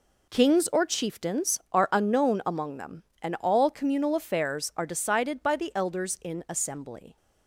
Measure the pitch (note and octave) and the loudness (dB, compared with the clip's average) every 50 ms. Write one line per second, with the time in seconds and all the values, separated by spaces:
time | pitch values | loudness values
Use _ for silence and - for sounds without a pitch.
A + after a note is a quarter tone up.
0 | _ _ _ _ _ _ - - B3 C#4 D#4 F4 E4 - - D4+ F4 - - - | _ _ _ _ _ _ 4 6 6 8 8 4 4 2 2 0 2 2 -2 -4
1 | B3+ G#3+ - - - E3+ F#3+ C4+ F#4+ - - - _ _ - F#3 F#3+ - - G#3 | -4 -4 -6 -4 -6 -4 -2 -2 -2 -2 -4 -4 _ _ 2 2 4 4 4 2
2 | G#3 G#3 A3+ C4 C#4+ C4 A3 F#3+ - - F3 D#3 D3+ D3+ C#3 C3+ F2+ - - E3 | 2 2 2 2 2 2 0 0 -2 -2 -4 -2 -6 -6 -8 -10 -12 -12 -14 -18
3 | _ _ _ _ - E3 E3+ - - F3+ G3+ A#3 C4+ D#4 - - C#4 C#4 C#4 C#4+ | _ _ _ _ -6 -6 -6 -2 0 2 4 4 4 2 0 -2 -2 0 0 0
4 | C#4+ D4 D4+ D#4+ - - F#3+ E3 D3+ C#3 C#3 D3+ - - _ - E3+ D#3 F3 - | 0 0 0 -2 -2 -2 -2 0 0 -2 -2 -4 -6 -6 _ -6 -6 -4 -4 -4
5 | - - G#3 A3+ B3 C#4 D4+ B3+ _ C#4+ D4+ - E4+ D#4 - G3 F#3+ F3+ F3 F#3 | -2 0 0 0 0 -2 -6 -2 _ -2 0 0 -2 -4 -2 -2 -2 -2 -2 -4
6 | F#3 F#3 - _ - F3 E3 E3+ - - D#3 - - - C#3 C#3+ C#3 C3+ F#2 - | -4 -4 -6 _ -6 -8 -8 -8 -8 -6 -4 -4 -4 -4 -6 -10 -10 -12 -14 -16
7 | - - - _ _ _ _ _ _ | -16 -20 -20 _ _ _ _ _ _